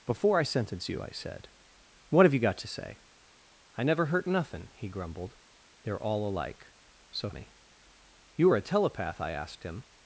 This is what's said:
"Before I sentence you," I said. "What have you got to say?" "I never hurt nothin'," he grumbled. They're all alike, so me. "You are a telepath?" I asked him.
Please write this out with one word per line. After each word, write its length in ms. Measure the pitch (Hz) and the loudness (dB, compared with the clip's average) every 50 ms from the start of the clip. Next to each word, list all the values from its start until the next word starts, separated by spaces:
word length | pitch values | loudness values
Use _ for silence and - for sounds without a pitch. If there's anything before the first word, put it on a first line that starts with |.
| _ | _
"Before 340 | - 117 - - 208 202 175 | -4 -2 2 4 4 4 4
I 40 | 151 | 2
sentence 460 | - - 135 107 - - 90 - - | 2 0 0 0 0 -6 -8 -6 -6
you," 120 | 85 - | -6 -6
I 80 | - - | -8 -10
said. 380 | - - - - - - - - - - - - - - - - - - - - | -12 -12 -10 -10 -12 -12 -16 -20 -20 -20 -20 -20 -20 -20 -20 -20 -20 -20 -6 2
"What 160 | 147 165 190 | 6 8 8
have 80 | 170 139 | 8 8
you 60 | 127 | 6
got 180 | 110 104 95 - | 4 2 2 0
to 80 | - | -8
say?" 320 | 107 - - 92 - - - - - - - - - - - - - - - _ _ - | -12 -12 -12 -12 -14 -16 -18 -20 -20 -20 -20 -20 -20 -20 -20 -20 -20 -20 -20 _ _ -6
"I 60 | - 123 | -2 0
never 240 | 147 160 160 170 | 2 2 2 2
hurt 200 | 143 170 180 - | 0 0 -2 0
nothin'," 420 | 180 185 190 160 - - 85 - - - | 0 0 0 0 -2 -8 -12 -12 -14 -12
he 160 | - - 98 | -12 -10 -8
grumbled. 480 | 92 98 90 82 82 - 90 90 - - - _ - - - - - - - | -8 -8 -8 -8 -8 -8 -8 -10 -10 -16 -20 _ -20 -20 -20 -20 -20 -10 -6
They're 180 | 110 101 101 | -6 -6 -4
all 260 | - 107 107 107 107 | -2 -2 -2 -2 -2
alike, 460 | 104 98 87 69 - - - - - - - - - - - - - | -2 -2 -4 -4 -6 -8 -14 -20 -20 -20 -20 -20 -20 -20 -20 -20 -12
so 180 | - - - - | -10 -8 -8 -8
me. 200 | - - - - - - - - - - - - - - - - - - - - - | -8 -10 -16 -16 -20 -20 -20 -20 -20 -20 -20 -20 -20 -20 -20 -20 -20 -20 -20 -12 0
"You 160 | - 165 185 | 4 6 6
are 80 | 139 | 6
a 40 | 104 | 4
telepath?" 600 | - - 175 208 202 156 - - 92 82 - - | 2 0 0 2 2 2 -2 -2 -6 -6 -4 -6
I 100 | 82 80 | -6 -4
asked 320 | 80 73 76 - - - | -4 -6 -6 -8 -12 -12
him. 220 | - 87 80 107 131 _ - - - | -12 -10 -10 -10 -14 _ -20 -20 -20